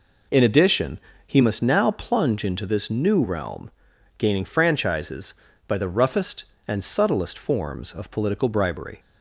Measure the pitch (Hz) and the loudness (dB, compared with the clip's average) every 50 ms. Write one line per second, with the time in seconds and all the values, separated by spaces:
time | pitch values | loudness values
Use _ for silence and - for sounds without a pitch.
0 | _ _ _ _ _ _ - 135 123 113 107 143 180 196 - - 82 71 78 - | _ _ _ _ _ _ 4 4 4 6 6 6 6 6 2 0 -2 -6 -6 -12
1 | - - - - _ _ - 139 127 113 101 - 120 120 143 190 233 226 208 - | -14 -20 -20 -20 _ _ 4 4 4 4 2 0 0 2 2 2 2 0 -2 -4
2 | - - 233 233 175 131 107 104 - 98 92 90 - 90 110 104 - - 110 120 | -6 -2 0 0 2 2 0 0 -2 -2 -2 -2 -2 -2 -2 -2 -2 -2 -4 0
3 | 147 202 214 185 123 87 90 82 67 53 50 50 - - _ _ _ _ _ _ | 0 2 2 2 0 0 -2 -6 -6 -10 -10 -12 -14 -18 _ _ _ _ _ _
4 | _ _ _ - - 107 101 95 92 - - 160 165 170 156 135 - 98 82 78 | _ _ _ -2 0 0 0 0 -4 -2 0 2 2 4 2 2 0 -2 -2 -2
5 | 78 - 67 69 - - - _ _ _ _ _ _ - 104 95 98 92 87 110 | -4 -8 -10 -12 -12 -14 -18 _ _ _ _ _ _ -4 -2 -2 -2 -2 2 2
6 | 127 131 - 208 185 - - - - _ _ _ _ - 107 101 92 - - - | 2 2 2 -4 -4 -4 -10 -12 -14 _ _ _ _ -4 -4 -2 -2 -2 0 0
7 | 208 214 160 101 85 - - - - - 143 107 80 71 67 64 - - - - | 0 2 2 -2 -2 -4 -6 -8 -4 -2 -2 -2 -2 -6 -8 -8 -10 -10 -10 -10
8 | - - - 113 107 104 101 - 135 120 104 107 98 90 82 76 - - - - | -12 -8 -4 -2 -2 -2 0 0 -2 0 2 0 0 0 -2 -6 -10 -14 -14 -16
9 | _ _ _ _ | _ _ _ _